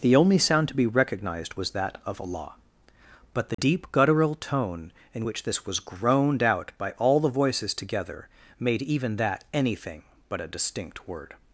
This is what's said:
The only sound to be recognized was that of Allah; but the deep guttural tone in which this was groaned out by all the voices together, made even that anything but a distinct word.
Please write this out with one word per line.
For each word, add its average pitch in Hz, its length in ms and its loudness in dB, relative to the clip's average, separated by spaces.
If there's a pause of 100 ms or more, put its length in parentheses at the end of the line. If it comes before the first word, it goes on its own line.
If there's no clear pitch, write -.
The 127 140 6
only 180 240 6
sound 156 280 2
to - 80 -8
be 131 120 4
recognized 98 640 -2
was 95 180 -6
that 98 360 -6
of 98 120 -8
Allah; 87 360 -10 (800)
but 120 140 -2
the - 140 -4
deep 160 300 0
guttural 151 460 4
tone 90 560 -4 (200)
in 110 120 -6
which 110 220 -4
this - 200 -4
was 95 140 -4
groaned 127 640 2
out 98 340 2
by 98 220 -6
all 131 200 4
the 139 200 0
voices 127 340 0
together, 92 560 -6 (300)
made 120 240 0
even 127 340 -2
that 104 280 -2 (100)
anything 104 480 -2 (260)
but 92 120 -4
a 90 80 -8
distinct - 580 -8
word. 80 300 -12 (160)